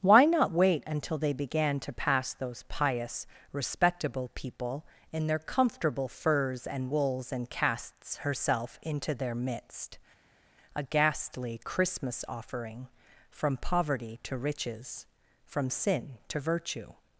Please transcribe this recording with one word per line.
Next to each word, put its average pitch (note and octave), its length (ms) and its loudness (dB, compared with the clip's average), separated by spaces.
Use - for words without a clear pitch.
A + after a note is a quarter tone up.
Why G#3+ 240 10
not D#4+ 260 4
wait F3+ 360 4
until D3+ 320 -2
they D3 120 2
began C#3+ 500 0
to C#3+ 120 -8
pass C3+ 400 0
those B2 340 -6
pious, B2 600 -2
respectable C#3 800 0
people B2+ 500 -6
in D#3+ 160 -2
their D#3 100 2
comfortable D#3 720 0
furs C3+ 580 0
and C3 260 -4
wools C3+ 440 0
and B2 160 -4
casts - 680 -2
herself C3 640 -2
into D3 320 -2
their B2 220 -2
midst, - 640 -6
a D3 80 -2
ghastly C#3 840 0
Christmas - 640 -2
offering A#2 640 -8
from C#3 280 0
Poverty C3+ 640 0
to C3+ 140 -4
Riches, B2 680 -6
from C3+ 220 -2
Sin C3+ 480 -2
to D3+ 100 -4
Virtue? D#3 540 -4